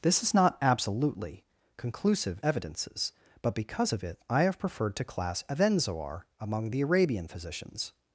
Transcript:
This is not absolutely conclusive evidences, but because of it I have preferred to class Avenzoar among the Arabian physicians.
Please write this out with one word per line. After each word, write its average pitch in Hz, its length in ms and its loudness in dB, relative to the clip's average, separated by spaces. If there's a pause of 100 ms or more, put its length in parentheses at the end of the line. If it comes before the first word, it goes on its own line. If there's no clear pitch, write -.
This - 220 2
is - 100 0
not 185 280 6
absolutely 113 840 0 (320)
conclusive 120 640 0
evidences, - 720 -4 (300)
but 113 140 0
because 160 360 -2
of 98 120 -2
it 85 140 -6 (100)
I 135 160 4
have 185 140 2
preferred - 380 -2
to - 80 -4
class 87 440 -4
Avenzoar 104 760 0 (160)
among 110 300 -4
the 131 120 -2
Arabian 143 460 2
physicians. - 640 -10 (200)